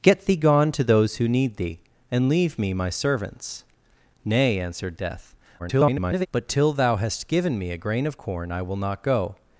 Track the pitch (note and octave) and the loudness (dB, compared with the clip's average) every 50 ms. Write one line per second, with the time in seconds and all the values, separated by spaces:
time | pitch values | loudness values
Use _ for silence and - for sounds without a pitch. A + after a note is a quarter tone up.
0 | - F#3+ G3+ - - - G3 D#3+ D3+ D3+ D3 D3 D3 D#3 C#3+ - B2+ A2+ A2 G#2+ | 6 6 4 4 2 -2 0 4 4 4 4 4 4 2 0 0 4 4 6 6
1 | G#2+ A2 - - A#2+ A#2 A#2+ B2+ C3+ B2+ G#2 - F#2 E2+ E2 - _ _ _ _ | 4 2 0 -2 0 0 2 2 0 -2 -2 -4 -6 -6 -6 -10 _ _ _ _
2 | _ _ B2 B2 B2+ C3 D3+ F3 F3+ D#3+ - - G#2 F#2+ F#2+ F#2 F#2 F2+ - - | _ _ -2 0 2 2 2 2 0 0 -2 -2 -2 -2 -2 -2 -2 -4 -4 -2
3 | - C#3 C#3 A2+ G2+ G2 - - - - - - _ _ _ _ _ _ _ _ | -2 -2 -2 -2 -4 -8 -12 -16 -16 -16 -16 -16 _ _ _ _ _ _ _ _
4 | _ _ _ _ _ G#2+ G#2+ B2 C3+ B2+ G#2 F#2 F2+ F2 E2+ - - F#2 E2+ - | _ _ _ _ _ 0 2 2 2 2 2 0 -2 -4 -6 -8 -8 -8 -6 -6
5 | G2 E2+ - - - - - _ _ _ - - E2+ F2 B2+ C3+ D3 C#3+ C#3+ C#3+ | -6 -6 -6 -8 -14 -20 -20 _ _ _ -14 -12 -6 -2 2 2 4 4 2 0
6 | F#2 F2+ - F#3 F#3 - - B2 - - - C#3+ D3 D#3 D3 C3+ C3 A#2+ A#2 G2 | -2 -2 -2 -2 -4 -4 -4 -6 -6 -2 0 2 2 2 2 2 0 0 0 0
7 | G#2+ A2 - - - - D3+ F3 F3 F3+ C3 G2+ F#2 F2 F2 E2+ E2+ G#2 A2 A#2+ | -2 -4 -4 -8 -6 -2 -2 0 0 0 -2 -2 -4 -6 -6 -6 -4 -4 -2 -2
8 | C#3 D#3 - - - A2 F#2 F2 E2+ F2 F2 F2+ F#2 F2+ G2 G2 G2 G2 G2 - | -2 -4 -6 -8 -8 -6 -6 -6 -6 -6 -6 -6 -4 -4 -4 -4 -4 -4 -6 -4
9 | - C#3 C3 A2 F#2 F#2 G2 _ _ _ _ | -2 0 0 0 0 -4 -8 _ _ _ _